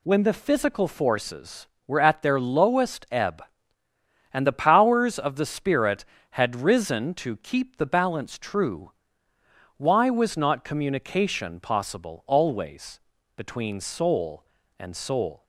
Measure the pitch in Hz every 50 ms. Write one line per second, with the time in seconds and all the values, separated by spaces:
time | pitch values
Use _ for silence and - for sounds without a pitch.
0 | _ 170 196 202 202 226 202 - - - 285 269 - 285 - - 196 - - -
1 | 156 123 110 101 - - 87 71 - - - - - _ _ _ _ - 135 151
2 | 147 156 151 - - 147 139 135 123 123 131 151 185 220 247 262 247 - - -
3 | - _ 120 123 107 90 80 80 - _ _ _ _ _ _ _ _ _ _ _
4 | _ _ _ _ _ _ - 135 139 139 131 - - 156 160 190 214 240 240 240
5 | 247 240 - - - 143 135 139 151 - - - _ 196 170 131 110 104 101 -
6 | - _ _ _ _ _ - - 123 123 120 120 127 175 240 254 208 - 139 107
7 | 117 160 180 - - 127 110 - - - - 254 254 - _ - 156 135 - 180
8 | 180 185 165 151 120 - - - - - - 202 190 127 90 76 92 - _ _
9 | _ _ _ _ _ _ _ _ _ _ _ _ _ _ _ _ 139 156 185 220
10 | 240 262 247 226 233 214 - 160 147 143 151 127 _ - 147 151 147 139 135 131
11 | _ - - - - - - - 104 85 85 87 - - 113 101 95 - - 87
12 | 85 82 80 85 _ - 139 143 165 165 123 101 87 76 73 69 - - - _
13 | _ _ _ _ _ _ _ - 107 - - 127 113 107 101 98 - - - -
14 | 170 175 165 101 85 78 76 - _ _ _ _ _ _ _ _ 95 90 87 -
15 | - - 135 127 104 80 71 67 _